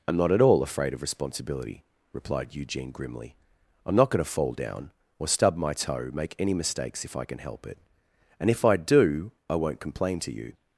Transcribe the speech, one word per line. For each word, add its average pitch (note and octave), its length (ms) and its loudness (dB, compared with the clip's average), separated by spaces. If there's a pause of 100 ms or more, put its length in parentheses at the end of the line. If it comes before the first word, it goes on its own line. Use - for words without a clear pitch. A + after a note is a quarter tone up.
"I'm E2+ 100 0
not E2+ 140 4
at G2+ 100 4
all G#2+ 220 6
afraid C#2 300 -4
of B1 80 -10
responsibility," C2+ 840 -8 (280)
replied C2 420 -6
Eugene C2+ 360 -8
grimly. A#1+ 440 -10 (500)
"I'm F#2 100 0
not C3 140 8
going E2+ 140 2
to D2+ 60 -4
fall C2+ 240 0
down A#1 380 -8 (280)
or D#2 80 -4
stub F#2+ 280 4
my D#2 180 -2
toe B1+ 400 -4
make D2+ 260 -6
any G2 140 0
mistakes C#2+ 520 -4
if - 140 -10
I B1+ 80 -4
can B1+ 140 -10
help A1+ 280 -12
it. G1+ 100 -12 (640)
And G2 100 2
if A2+ 140 2
I G#2+ 140 6
do F2 540 4 (180)
I D#2+ 60 0
won't D#2 260 -2
complain F2+ 400 -4
to C2 120 -8
you." A1+ 200 -10 (240)